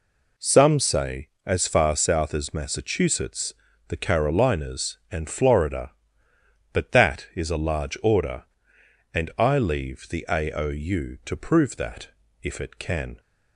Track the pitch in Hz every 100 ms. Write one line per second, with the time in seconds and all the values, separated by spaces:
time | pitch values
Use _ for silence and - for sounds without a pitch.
0 | _ _ _ _ - 135 147 147 - 76
1 | 67 65 69 _ - 92 - 92 78 76
2 | - 82 76 76 73 78 71 - - -
3 | 180 - 65 - - - _ _ _ -
4 | - 82 76 85 127 90 67 65 - -
5 | _ 85 78 - 131 110 76 67 62 _
6 | _ _ _ _ _ _ _ - - 127
7 | 95 - - 95 80 80 80 78 71 -
8 | 110 104 71 64 _ _ _ _ _ _
9 | _ 85 80 - 120 143 98 73 65 65
10 | - 85 - 85 78 - 76 73 78 98
11 | 64 65 - - - 165 139 - 58 -
12 | - _ _ _ 78 - 71 _ - 85
13 | 64 58 _ _ _